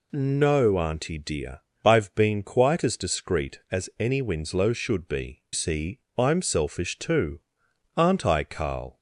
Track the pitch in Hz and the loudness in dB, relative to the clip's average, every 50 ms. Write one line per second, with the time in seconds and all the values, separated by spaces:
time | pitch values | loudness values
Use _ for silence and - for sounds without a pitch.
0 | _ _ - 143 135 135 139 143 147 143 143 143 127 107 98 90 82 80 80 78 | _ _ -4 -2 0 0 2 4 4 4 4 6 4 4 4 4 0 0 -2 -6
1 | - - 82 78 73 - 76 71 64 62 64 - _ _ _ _ - 104 113 113 | -6 -8 -8 -8 -6 -6 -6 -6 -6 -8 -12 -16 _ _ _ _ 6 6 6 6
2 | 104 - _ - 107 107 107 104 98 - - 123 123 139 160 170 - 127 - - | 4 0 _ 2 2 2 2 -2 -6 -2 2 4 4 4 4 2 0 -2 -2 -4
3 | - 87 - - _ - 92 80 71 67 - - _ _ - 95 - - _ - | -6 -6 -6 -6 _ -2 -2 0 0 -4 -10 -18 _ _ -4 -4 -4 -6 _ -4
4 | 107 120 135 139 131 110 85 78 78 - - 92 95 110 120 - - - 113 87 | -2 -2 0 -2 -2 -2 -4 -4 -4 -4 0 0 2 2 0 -2 -2 -2 -2 -4
5 | 80 _ 73 69 65 64 67 _ _ _ - - - 90 80 78 78 87 - _ | -2 _ -4 -4 -4 -8 -12 _ _ _ -8 -6 -4 -2 -2 -2 -4 -6 -8 _
6 | _ _ _ - 123 135 160 185 180 - - 90 76 71 - - 87 - - _ | _ _ _ 0 0 2 0 0 -2 0 0 0 0 0 -4 -6 -6 -6 -8 _
7 | - - 165 147 95 76 69 - _ _ _ _ _ _ _ _ _ _ _ - | -4 -2 -2 -2 -2 -2 -8 -12 _ _ _ _ _ _ _ _ _ _ _ 2
8 | 165 180 190 - - 107 80 76 73 _ - - 80 73 67 64 62 64 _ _ | 2 2 2 2 2 2 2 2 0 _ -6 -6 -4 -4 -4 -6 -8 -12 _ _